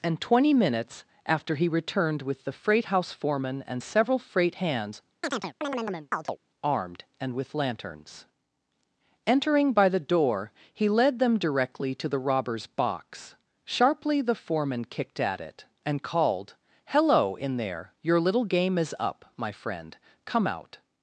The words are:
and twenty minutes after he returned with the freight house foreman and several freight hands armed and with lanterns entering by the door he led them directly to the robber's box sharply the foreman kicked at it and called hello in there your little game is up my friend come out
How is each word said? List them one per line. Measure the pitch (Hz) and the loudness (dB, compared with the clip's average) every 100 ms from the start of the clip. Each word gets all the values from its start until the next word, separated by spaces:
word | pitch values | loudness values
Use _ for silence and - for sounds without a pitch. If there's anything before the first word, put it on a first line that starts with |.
and | 175 160 | -2 -4
twenty | - 240 294 | 2 4 6
minutes | 269 175 117 110 - - _ - | 6 4 2 -4 -12 -20 _ -2
after | 156 - | -2 0
he | 143 175 | 0 2
returned | 165 160 208 160 151 | 0 0 0 0 -2
with | 131 135 | -4 -6
the | - | -6
freight | - - 214 | -4 2 2
house | - 190 175 | 2 0 0
foreman | - 147 143 131 135 | -4 -2 -2 -2 -6
and | - 127 | -6 -8
several | - 214 226 262 | 0 0 2 0
freight | - 190 175 - | 0 0 0 0
hands | 180 127 104 107 _ _ 311 240 185 - 294 262 220 175 147 156 160 104 _ _ | -2 -2 -4 -10 _ _ -8 -6 -8 -8 -6 -4 -6 -8 -6 -6 -6 -10 _ _
armed | 151 131 90 90 - _ | -2 0 -2 -10 -20 _
and | 131 | -6
with | 123 139 | -6 -6
lanterns | 151 135 110 95 78 78 - - _ _ _ _ _ _ _ _ _ | -2 -4 -4 -10 -14 -18 -20 -20 _ _ _ _ _ _ _ _ _
entering | - 277 311 294 285 | 0 2 4 2 4
by | 208 190 | 6 4
the | 180 | 2
door | 147 175 139 101 107 _ - | 0 2 2 0 -6 _ -20
he | - 208 | -2 2
led | 214 269 247 | 4 2 2
them | 247 220 | 0 2
directly | 170 135 127 - 135 | 0 0 -2 -2 -6
to | 127 151 | -4 -4
the | 135 | -2
robber's | 131 135 127 113 - | 0 0 0 -6 -6
box | - 123 87 _ - - - _ _ | -2 -2 -2 _ -20 -20 -20 _ _
sharply | - - 247 302 294 294 | -10 2 2 2 -2 0
the | 233 | 0
foreman | 220 - 160 143 120 | -4 -2 -2 0 -4
kicked | 117 - 135 - | -6 -6 -6 -2
at | 110 95 | -2 -2
it | 78 - - _ | -10 -16 -20 _
and | - 143 | -6 -4
called | - 170 143 92 104 - _ _ - | -2 0 2 0 -8 -20 _ _ 0
hello | 285 320 196 101 92 | 2 4 4 4 -2
in | 135 | -4
there | 127 104 85 92 _ | -2 -4 -6 -10 _
your | 156 170 | 0 2
little | 170 214 | 2 0
game | 214 180 185 180 | 0 0 2 0
is | 160 - | -2 -2
up | 104 - - - | -4 -4 -20 -8
my | 113 | -8
friend | - 117 90 80 - _ _ | -6 -8 -8 -10 -18 _ _
come | - 233 | -4 -2
out | 175 85 - - _ _ | -2 -4 -12 -20 _ _